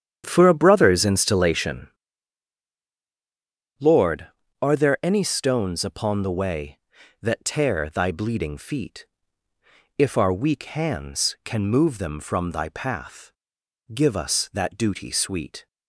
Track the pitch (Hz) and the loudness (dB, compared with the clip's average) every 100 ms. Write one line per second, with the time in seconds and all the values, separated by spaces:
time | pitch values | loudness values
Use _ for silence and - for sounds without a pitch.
0 | _ _ - - 180 156 165 202 107 90 | _ _ -2 4 6 6 6 8 6 4
1 | 101 95 - 98 87 80 - 64 62 _ | 2 0 2 2 2 0 -4 -8 -14 _
2 | _ _ _ _ _ _ _ _ _ _ | _ _ _ _ _ _ _ _ _ _
3 | _ _ _ _ _ _ _ _ 143 156 | _ _ _ _ _ _ _ _ 4 6
4 | 90 76 87 _ _ _ 139 147 147 139 | 4 0 -10 _ _ _ 0 2 2 2
5 | 170 208 175 - 135 127 95 85 101 - | 0 0 0 -2 0 0 -2 -4 -6 -4
6 | 107 104 95 90 98 80 71 - _ _ | -2 -2 -2 -2 -2 -4 -8 -16 _ _
7 | - _ 104 110 - 151 143 87 76 95 | -20 _ -6 -4 -4 -2 0 0 -2 -2
8 | 92 85 107 113 78 73 - 147 95 - | -2 -2 -4 -4 -6 -8 -8 -8 -8 -14
9 | - _ _ _ _ _ _ _ _ - | -20 _ _ _ _ _ _ _ _ 0
10 | 139 - 95 92 147 143 - 151 160 90 | 2 4 2 2 0 -2 -6 -4 -4 -4
11 | 69 69 - - - 110 101 123 165 110 | -8 -4 -4 -4 -6 -2 0 2 2 -2
12 | 87 76 - 95 87 78 80 - 131 95 | -6 -8 -4 -4 -2 -4 -6 -8 -8 -8
13 | 65 - - _ _ _ _ _ _ 113 | -10 -20 -20 _ _ _ _ _ _ 0
14 | 147 98 76 - - 104 90 - 113 90 | 0 0 -4 -4 -4 -4 -4 -2 -2 -2
15 | 58 - - 95 71 - _ _ | -6 -6 -4 -6 -8 -14 _ _